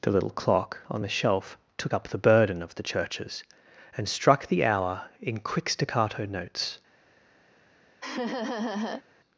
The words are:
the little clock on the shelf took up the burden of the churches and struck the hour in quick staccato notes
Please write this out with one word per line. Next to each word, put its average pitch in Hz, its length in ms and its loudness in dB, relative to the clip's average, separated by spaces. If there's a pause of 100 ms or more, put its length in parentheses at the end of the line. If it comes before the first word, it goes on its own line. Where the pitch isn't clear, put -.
the 107 100 2
little 98 200 2
clock - 480 0 (100)
on 110 140 -4
the 104 80 -6
shelf - 480 -2 (180)
took - 180 -4
up - 180 -4
the 107 100 -6
burden 104 420 6
of 85 140 -12
the - 80 -8
churches - 600 -6 (540)
and 104 100 -4
struck - 380 4
the 175 180 2
hour 92 460 0 (100)
in 113 200 -4
quick - 300 -4
staccato 110 580 0
notes 92 500 -8 (2500)